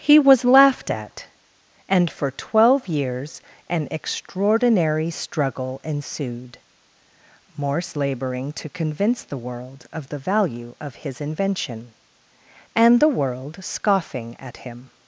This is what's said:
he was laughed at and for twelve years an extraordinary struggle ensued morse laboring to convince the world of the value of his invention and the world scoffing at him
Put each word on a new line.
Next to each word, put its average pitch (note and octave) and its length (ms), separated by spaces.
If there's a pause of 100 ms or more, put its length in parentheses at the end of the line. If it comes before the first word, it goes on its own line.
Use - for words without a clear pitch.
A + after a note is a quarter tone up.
he D4 140
was C4+ 260
laughed C4 460
at A2 380 (600)
and F3+ 220
for C#3 220
twelve A#3+ 560
years C#3 520 (300)
an D#3+ 220
extraordinary F#3 1200
struggle C3+ 760
ensued B2+ 720 (1000)
morse C#3+ 440
laboring C3+ 560
to - 160
convince E3 560
the B2 180
world B2 500
of D3+ 140
the D3 120
value C3+ 600
of - 240
his C3+ 180
invention D3+ 680 (880)
and A#3 240
the D4+ 80
world C#3 520
scoffing D3 760
at C3 200
him B2 320 (160)